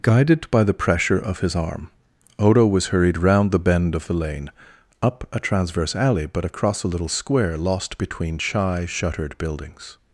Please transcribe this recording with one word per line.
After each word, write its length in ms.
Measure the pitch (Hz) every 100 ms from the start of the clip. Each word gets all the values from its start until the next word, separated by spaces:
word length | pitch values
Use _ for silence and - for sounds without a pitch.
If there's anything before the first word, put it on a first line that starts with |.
Guided 460 | - 113 147 160 -
by 140 | 117
the 100 | 101
pressure 460 | 95 - 87 - 95
of 220 | - 92
his 140 | 90
arm, 360 | 87 82 - 82 _ _ _ _ -
Odo 260 | 104 117
was 220 | 110 95 -
hurried 320 | 92 90 82
round 320 | 90 101 101
the 80 | 92
bend 340 | 90 87 87
of 140 | 80 -
the 80 |
lane, 340 | 87 78 73 73 _ - _ _ _
up 280 | - - -
a 80 | -
transverse 560 | - 98 87 87 78
alley 300 | 90 131 95
but 180 | 76 90
across 400 | 87 - 104 104
a 40 | 95
little 200 | 87 82
square 480 | - - 135 95
lost 440 | 80 90 95 - -
between 400 | 95 - 85 82
shy 480 | - 107 95 87 87
shuttered 520 | - 90 - 78 -
buildings. 600 | 80 73 73 - - - _